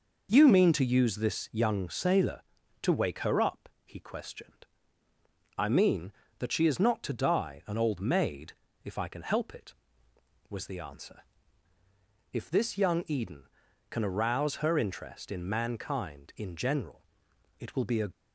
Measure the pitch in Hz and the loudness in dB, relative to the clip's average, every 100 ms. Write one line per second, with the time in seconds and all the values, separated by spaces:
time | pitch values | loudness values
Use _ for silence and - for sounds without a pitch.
0 | _ _ - 226 302 190 180 151 127 127 | _ _ 2 8 10 10 8 6 4 4
1 | 120 101 110 - - 110 113 101 90 - | 4 2 -2 -2 -6 0 0 0 -4 -2
2 | 180 190 117 71 _ _ _ _ - 131 | 2 2 2 -4 _ _ _ _ -2 0
3 | 98 - 107 147 190 - - _ _ - | 0 0 -2 0 0 -4 -20 _ _ -16
4 | - 78 - - - _ - _ _ _ | -10 -12 -10 -14 -16 _ -20 _ _ _
5 | _ _ _ _ _ - 104 139 208 95 | _ _ _ _ _ -4 0 2 2 0
6 | 92 _ _ _ - - 165 131 220 233 | -4 _ _ _ -6 0 0 4 2 0
7 | - 120 139 160 80 71 - 107 117 92 | -6 -2 0 0 -2 -10 -6 0 0 0
8 | 104 185 120 71 78 - _ _ - - | 0 0 0 -4 -14 -20 _ _ -10 -6
9 | 87 87 - 220 226 - - _ _ _ | -6 -6 -2 -2 -2 -12 -18 _ _ _
10 | _ _ _ _ _ 98 - 92 76 71 | _ _ _ _ _ -10 -8 -10 -10 -12
11 | - - _ _ _ _ _ _ _ _ | -18 -20 _ _ _ _ _ _ _ _
12 | _ _ _ 113 - 185 226 - 190 170 | _ _ _ -8 0 0 0 0 0 0
13 | 175 143 101 73 67 _ _ _ _ 117 | 0 -4 -4 -8 -18 _ _ _ _ -2
14 | 104 95 113 123 147 - 156 165 107 - | 0 0 0 0 -2 -2 0 0 0 -4
15 | 67 - - 92 90 110 117 117 - 135 | -14 -14 -10 -6 -4 -2 -2 -6 -4 -4
16 | 90 71 69 - 101 85 123 147 98 - | -4 -10 -20 -10 -10 -4 -2 -2 -4 -14
17 | _ _ _ _ _ _ 117 - 110 113 | _ _ _ _ _ _ -8 -6 -2 -2
18 | 104 - _ | -2 -8 _